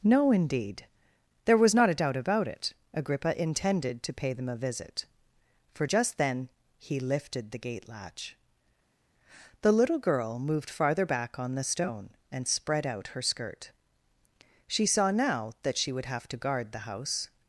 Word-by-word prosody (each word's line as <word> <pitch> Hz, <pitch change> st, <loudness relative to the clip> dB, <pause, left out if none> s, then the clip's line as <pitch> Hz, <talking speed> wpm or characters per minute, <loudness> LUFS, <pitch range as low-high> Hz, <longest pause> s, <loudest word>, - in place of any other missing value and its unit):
No, 265 Hz, +6 st, +7 dB
indeed, 135 Hz, -, 0 dB, 0.6 s
there 230 Hz, +1 st, +8 dB
was 225 Hz, -1 st, +7 dB
not 240 Hz, -1 st, +8 dB
a 170 Hz, -, +1 dB
doubt 140 Hz, -4 st, 0 dB
about 195 Hz, +9 st, +1 dB
it -, -, -4 dB, 0.2 s
Agrippa 155 Hz, +2 st, -2 dB
intended 160 Hz, -6 st, 0 dB
to -, -, -5 dB
pay 130 Hz, -2 st, -3 dB
them 125 Hz, 0 st, -6 dB
a 120 Hz, -, -4 dB
visit, 125 Hz, 0 st, -5 dB, 0.7 s
for 150 Hz, -, -1 dB
just 220 Hz, +9 st, +2 dB
then 130 Hz, -3 st, 0 dB, 0.3 s
he 140 Hz, -3 st, -5 dB
lifted 130 Hz, -4 st, -4 dB
the 125 Hz, -, -9 dB
gate 115 Hz, -1 st, -9 dB
latch. 95 Hz, -7 st, -11 dB, 1.3 s
The 210 Hz, -, +7 dB
little 250 Hz, +9 st, +5 dB
girl 120 Hz, -, 0 dB
moved 150 Hz, +2 st, -2 dB
farther 160 Hz, +5 st, +2 dB
back 120 Hz, -5 st, -3 dB
on 125 Hz, +1 st, -4 dB
the 135 Hz, -, -3 dB
stone 130 Hz, -, -2 dB, 0.2 s
and 130 Hz, -1 st, -6 dB
spread 150 Hz, -1 st, +1 dB
out 105 Hz, -8 st, -5 dB
her 130 Hz, -, -9 dB
skirt. -, -, -2 dB, 1.0 s
She 215 Hz, -, +2 dB
saw 200 Hz, -1 st, +5 dB
now 195 Hz, -, 0 dB
that 135 Hz, -2 st, 0 dB
she 140 Hz, -, +1 dB
would 130 Hz, -1 st, -5 dB
have 120 Hz, -2 st, -6 dB
to 130 Hz, -, -8 dB
guard 125 Hz, -3 st, -3 dB
the 110 Hz, -, -9 dB
house. -, -, -3 dB
135 Hz, 170 wpm, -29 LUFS, 125-185 Hz, 1.3 s, there